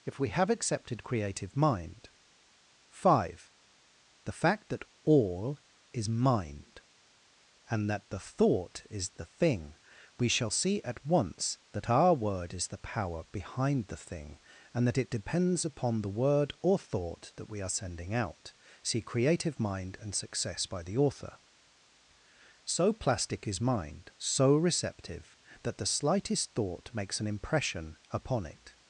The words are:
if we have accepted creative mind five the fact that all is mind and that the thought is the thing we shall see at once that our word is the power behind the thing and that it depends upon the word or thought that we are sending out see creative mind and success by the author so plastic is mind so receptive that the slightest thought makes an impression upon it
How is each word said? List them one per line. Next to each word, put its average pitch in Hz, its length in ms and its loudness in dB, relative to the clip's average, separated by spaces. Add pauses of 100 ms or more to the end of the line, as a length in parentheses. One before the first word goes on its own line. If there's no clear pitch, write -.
if - 160 -8
we 135 100 2
have 180 200 2
accepted 165 540 -2
creative 101 520 -2
mind 101 540 0 (800)
five 101 640 2 (760)
the - 60 -4
fact - 380 -2
that - 160 -6 (180)
all 117 540 4 (360)
is 107 140 -4
mind 110 720 0 (880)
and 107 200 0
that 104 200 -4
the 98 100 -6
thought - 720 0
is 98 220 -6
the - 140 -10
thing 87 500 0 (440)
we 120 80 4
shall 113 240 0
see 196 320 0
at 120 200 -8
once 139 540 0 (140)
that - 180 -4
our 160 240 6
word 98 400 -2
is 90 140 -4
the 101 100 -10
power 85 540 -4
behind 127 560 -2
the - 100 -8
thing 76 420 -12 (340)
and 120 120 2
that 123 120 2
it 127 120 0
depends 175 540 0
upon 120 380 -2
the 101 80 -2
word 139 520 2
or 185 160 4
thought - 600 -6
that 110 120 -12
we 104 140 -8
are 92 80 -4
sending 87 440 -6
out 113 400 -4 (280)
see - 180 -2
creative 143 600 0
mind 95 400 -2
and 104 140 -8
success - 520 -4
by 92 180 -6
the 92 160 -4
author - 420 0 (1200)
so 202 300 2
plastic - 520 0
is 95 140 -4
mind 87 580 -2
so 139 380 4
receptive 143 800 -2 (280)
that 117 140 -4
the 101 140 -2
slightest - 640 0
thought 98 400 -4
makes 101 260 -4
an 107 80 -2
impression 101 720 -4 (140)
upon 110 340 -4
it - 300 -18 (140)